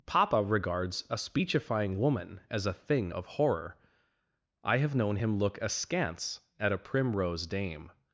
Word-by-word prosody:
Papa 105 - +5
regards 90 -3 0
a 115 - -1
speechifying 110 - 0
woman 115 -5 0
as 105 -2 -2
a 100 - +1
thing 115 - 0
of 90 +1 -6
horror, - - 0 0.9
I 120 +3 +4
have 145 +1 +1
known 105 -4 +2
him 110 -1 0
look 100 0 0
askance - - -1 0.2
at 105 -1 +2
a 95 - 0
Primrose 100 -9 0
Dame. 95 -4 -5
100 Hz, 150 wpm, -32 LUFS, 95-115 Hz, 0.9 s, Papa